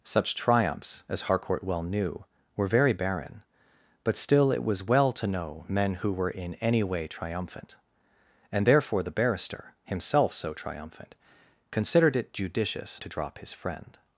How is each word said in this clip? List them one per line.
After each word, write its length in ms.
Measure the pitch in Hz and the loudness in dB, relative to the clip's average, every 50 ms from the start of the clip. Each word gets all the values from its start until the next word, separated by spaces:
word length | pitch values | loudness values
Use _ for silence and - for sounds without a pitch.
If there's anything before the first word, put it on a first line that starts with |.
| _ | _
Such 320 | - - 107 98 - - | 2 0 2 2 0 -4
triumphs, 680 | - - - 120 120 107 80 76 - - - - - - | 0 2 4 4 6 4 2 0 -4 -6 -8 -8 -8 -6
as 140 | - 98 92 | -4 -4 -4
Harcourt 420 | - - 95 92 - - 92 - - | 0 0 0 0 2 -2 -4 -2 -2
well 200 | 92 90 85 85 | -4 -4 -2 -2
knew, 420 | 87 98 104 98 85 - - - _ _ _ _ _ _ | -2 -2 -2 -2 -2 -4 -8 -14 _ _ _ _ _ _
were 120 | - 101 | -2 0
very 260 | 95 110 123 139 139 107 | 2 4 4 4 4 2
barren; 500 | 98 92 95 95 82 69 - - - - _ _ _ _ _ _ _ _ _ _ _ _ | 0 -2 -2 -2 -4 -6 -8 -14 -18 -20 _ _ _ _ _ _ _ _ _ _ _ _
but 140 | 113 107 | -2 0
still 340 | - - - 143 143 143 139 | 0 2 4 6 6 6 4
it 120 | 131 120 120 | 2 0 0
was 200 | 110 104 92 95 | -2 -2 -2 0
well 300 | 107 120 135 139 131 117 | 2 4 4 4 2 0
to 140 | - - | -2 -2
know 380 | 101 95 92 82 78 76 80 - | -2 -2 -2 -4 -6 -8 -12 -8
men 280 | - 98 101 101 98 95 | -2 0 2 2 2 0
who 160 | 87 - 104 | 0 -2 -2
were 180 | 95 92 92 87 | 0 0 -2 -2
in 260 | - 92 90 87 85 | -2 -4 -8 -8 -6
any 280 | - 113 113 120 113 104 | -2 0 2 2 2 2
way 240 | 92 92 85 80 | 0 -2 -4 -4
triumphant; 680 | 78 - - - 85 85 90 90 - - - - - - _ _ _ _ _ _ _ _ _ _ _ _ _ _ _ | -6 -8 -8 -6 -6 -4 -6 -6 -6 -10 -14 -14 -16 -20 _ _ _ _ _ _ _ _ _ _ _ _ _ _ _
and 140 | - 101 101 | -2 4 6
therefore 380 | 117 135 151 - - 113 95 90 | 6 6 6 4 2 0 0 0
the 80 | 92 | 0
barrister, 640 | - - 117 127 101 - - - 101 - - - _ _ _ | -2 0 0 0 0 -2 -4 -4 -6 -12 -12 -20 _ _ _
himself 480 | - 101 90 - - - 147 127 87 - | -6 -4 -2 0 2 2 2 2 2 0
so 200 | - - 80 78 | -4 -4 -6 -8
triumphant, 640 | - - 78 76 76 76 80 - - - _ - _ _ _ _ _ _ _ _ _ _ _ | -8 -10 -10 -10 -10 -12 -14 -14 -18 -20 _ -20 _ _ _ _ _ _ _ _ _ _ _
considered 460 | - 113 107 - - 170 165 156 131 | -4 -2 -2 4 4 6 4 6 2
it 180 | 127 - _ - | 2 -4 _ -6
judicious 680 | - 98 90 - 113 107 - - - - - - - | -6 -6 -2 -2 -2 -2 -2 -4 -6 -8 -8 -10 -10
to 100 | - 90 | -10 -8
drop 300 | - 85 76 71 _ - | -6 -6 -6 -6 _ -10
his 120 | - - - | -10 -10 -10
friend. 440 | - - 92 80 - - - - _ _ _ _ | -6 -6 -6 -6 -6 -12 -18 -20 _ _ _ _